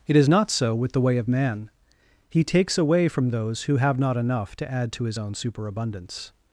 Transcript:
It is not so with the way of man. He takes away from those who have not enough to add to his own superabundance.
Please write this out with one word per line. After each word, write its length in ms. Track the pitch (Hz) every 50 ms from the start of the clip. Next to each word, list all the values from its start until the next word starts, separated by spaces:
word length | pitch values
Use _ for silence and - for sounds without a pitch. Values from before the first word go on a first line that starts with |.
| _
It 80 | - 147
is 140 | 147 139
not 220 | 139 165 208 214 -
so 260 | - - 135 113 113
with 180 | 113 123 123
the 80 | - 135
way 160 | 123 127 123 123
of 100 | 113 117
man. 400 | 123 131 139 131 107 104 107 107 _ _ _ _ _ _ _ _ _ _ _ _
He 160 | - 160 156
takes 340 | - - 180 185 - - 185
away 300 | 165 143 165 175 175 156
from 220 | - 147 131 123
those 320 | 120 117 110 110 113 -
who 140 | - - 143
have 220 | 127 131 143 135 127
not 180 | 139 131 123
enough 380 | 120 117 120 127 117 101 - -
to 140 | - - -
add 220 | 131 127 123 113
to 120 | - - 123
his 140 | 113 107
own 180 | 110 104 104 101
superabundance. 1000 | - - 120 107 - 107 107 98 110 117 113 104 95 90 - - - - - _ _ _ _